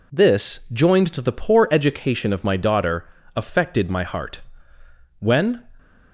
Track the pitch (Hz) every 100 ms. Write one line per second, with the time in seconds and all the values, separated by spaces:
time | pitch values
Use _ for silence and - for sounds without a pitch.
0 | _ 139 196 101 - - - 117 170 185
1 | 180 - 123 - - 226 220 151 143 -
2 | 135 120 107 98 101 95 107 107 87 85
3 | - - - - - - 165 - 90 92
4 | 87 90 67 - - - - - - -
5 | - _ 104 127 214 240 - - _ _
6 | _